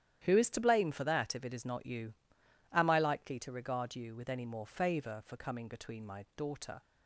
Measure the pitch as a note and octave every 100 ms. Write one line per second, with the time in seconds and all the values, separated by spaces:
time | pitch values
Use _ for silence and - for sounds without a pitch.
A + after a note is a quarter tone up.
0 | _ _ - G3+ A#3+ - A#3 A3+ E3+ -
1 | C3+ D#3 A2 A#2+ C3 A#2+ B2 B2 B2+ A#2+
2 | A2 - _ _ _ _ _ E3+ E3 D#3+
3 | D#3 C#3+ - B2+ - B2 B2+ B2 B2 B2+
4 | A#2 A2+ A#2+ B2+ A#2 A2+ G#2+ - F3+ E3
5 | A#2 G#2+ - B2 - A#2+ A2+ A#2 - A2+
6 | G#2+ G2 G2+ - D3 D3 - - _ _